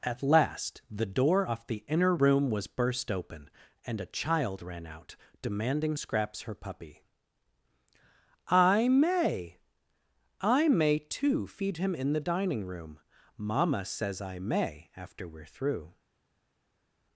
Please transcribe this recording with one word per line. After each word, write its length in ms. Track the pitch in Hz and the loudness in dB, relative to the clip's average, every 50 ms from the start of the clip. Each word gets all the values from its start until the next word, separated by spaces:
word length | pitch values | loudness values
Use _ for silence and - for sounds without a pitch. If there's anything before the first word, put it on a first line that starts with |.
| - | -4
At 200 | 131 120 - - | -4 -4 -2 0
last 580 | 135 151 160 131 78 78 - - - _ - _ _ | 4 4 4 4 4 -2 -8 -10 -10 _ -14 _ _
the 160 | 107 98 113 | -4 -4 -4
door 420 | 98 95 135 131 151 180 196 190 | 0 0 2 2 4 4 2 2
off 220 | 123 117 - _ | 0 -4 -4 _
the 160 | - 117 104 _ | -6 -6 -6 _
inner 280 | - 151 170 180 185 180 | -2 0 2 4 2 4
room 360 | 160 139 139 139 139 143 131 | 6 6 6 6 4 4 2
was 180 | 110 104 98 | 0 -2 -2
burst 440 | - _ - 123 127 123 - - - | -4 _ 0 0 0 0 -2 -4 -4
open, 380 | 101 92 87 _ 82 78 73 - _ - - - _ _ _ | -4 -4 -4 _ -12 -14 -14 -18 _ -20 -20 -20 _ _ _
and 140 | 123 113 101 | -6 -6 -6
a 60 | 98 | -6
child 560 | - - - - 147 165 165 131 101 95 95 | -6 -8 -8 -4 -2 0 0 0 -2 -4 -6
ran 240 | 87 90 87 87 82 | -8 -10 -8 -10 -10
out, 300 | 80 78 80 - - - _ - _ _ _ | -12 -14 -16 -16 -20 -20 _ -20 _ _ _
demanding 560 | - 113 104 101 110 123 139 151 151 156 156 | -6 -6 -4 -2 -2 -2 -2 0 -2 -2 -4
scraps 460 | 143 - - - 110 107 - - - - | -6 -6 -2 0 -2 -2 -2 -6 -12 -10
her 100 | - 101 | -10 -10
puppy. 480 | _ - 101 - _ 82 76 69 - _ _ _ _ _ _ _ _ _ _ _ _ _ _ _ _ _ _ _ _ _ _ _ _ _ _ _ _ _ | _ -8 -10 -10 _ -14 -18 -18 -20 _ _ _ _ _ _ _ _ _ _ _ _ _ _ _ _ _ _ _ _ _ _ _ _ _ _ _ _ _
"I 420 | - 185 185 180 180 196 214 233 254 | 2 4 6 6 6 4 4 4 4
may! 680 | 262 269 302 339 370 370 320 196 123 98 87 87 - _ _ _ _ _ _ _ _ _ _ _ _ _ _ _ _ _ | 6 6 4 4 4 2 2 0 0 -2 -6 -8 -14 _ _ _ _ _ _ _ _ _ _ _ _ _ _ _ _ _
I 260 | - 208 240 285 320 | 0 2 4 4 4
may, 320 | 330 247 170 156 151 151 151 | 4 4 4 6 4 2 2
too, 480 | - _ - - - 294 233 131 101 | -2 _ -6 -2 0 2 2 0 -2
feed 300 | 95 - - 196 196 170 | -4 -6 -4 -4 -2 -2
him 180 | 151 185 196 180 | -2 -2 -2 -2
in 180 | 131 131 143 151 | 0 0 0 0
the 60 | 156 | 0
dining 460 | 143 175 170 185 196 190 147 110 98 | 0 -2 -2 -2 0 -2 -2 -2 -4
room. 340 | 92 92 87 80 78 76 - _ _ _ _ _ _ _ | -4 -6 -8 -8 -10 -14 -16 _ _ _ _ _ _ _
Mamma 480 | - 107 104 107 127 170 180 131 101 95 | -6 -4 -2 0 2 2 2 0 -2 -2
says 360 | - - - 113 101 98 92 | -6 -4 -4 -4 -4 -2 -6
I 160 | 101 95 92 | -8 -8 -8
may, 540 | 90 92 104 151 202 180 98 76 76 78 _ _ | -6 -4 -2 0 0 -2 -2 -6 -12 -18 _ _
after 320 | 104 87 - - - 98 | -14 -14 -14 -12 -12 -12
we're 180 | 85 78 80 76 | -12 -12 -14 -16
through." 480 | - - - 131 143 131 87 76 80 - _ _ _ _ _ _ _ _ _ _ _ _ _ _ _ _ _ _ _ _ _ _ _ _ | -16 -10 -4 -2 -2 -2 -2 -6 -12 -20 _ _ _ _ _ _ _ _ _ _ _ _ _ _ _ _ _ _ _ _ _ _ _ _